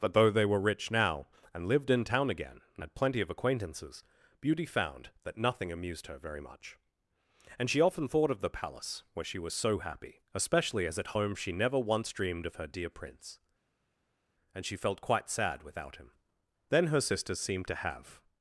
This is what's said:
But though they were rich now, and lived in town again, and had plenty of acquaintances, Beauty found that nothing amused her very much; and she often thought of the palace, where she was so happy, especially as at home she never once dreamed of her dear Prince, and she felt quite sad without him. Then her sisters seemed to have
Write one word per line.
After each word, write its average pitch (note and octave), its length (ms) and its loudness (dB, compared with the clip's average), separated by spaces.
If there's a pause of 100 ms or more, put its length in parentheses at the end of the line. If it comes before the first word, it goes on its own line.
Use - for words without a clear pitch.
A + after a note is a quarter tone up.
But F#2+ 120 0
though A2 180 8
they G#2+ 140 6
were G2+ 140 4
rich G2+ 320 0
now, F#2 360 2 (260)
and E2+ 140 -4
lived C3 220 2
in B2 140 6
town B2+ 260 2
again, D#2 320 -6 (140)
and - 80 -10
had - 140 -12
plenty B2+ 260 0
of F2+ 80 0
acquaintances, F2+ 720 -4 (380)
Beauty D#3 240 0
found D2 460 -4 (140)
that - 120 -8
nothing A2+ 340 -2
amused E2+ 360 -6
her C#2+ 100 -10
very D2 240 -8
much; - 380 -18 (800)
and B2 100 0
she C#3 120 2
often E3+ 260 4
thought D#3 240 2
of A2 100 -2
the F2+ 80 0
palace, - 540 -8 (100)
where E2 120 -6
she - 160 -8
was E2 140 -4
so G#2+ 240 2
happy, - 420 -10 (140)
especially G2+ 520 2
as D#2+ 140 -2
at - 180 -2
home G#2 180 2
she - 160 -6
never B2 280 2
once A2 340 0
dreamed F2 320 -2
of E2+ 120 -6
her D#2+ 100 -6
dear E2+ 240 -4
Prince, - 480 -16 (1160)
and F#2 120 -8
she G2 100 -4
felt G2 240 -2
quite - 300 0
sad E2+ 320 -2
without D2 340 -12
him. B1 140 -20 (580)
Then E3 200 4
her D3 120 4
sisters F#2+ 400 -2
seemed F#2 280 -2
to F2 60 -2
have - 460 -6 (200)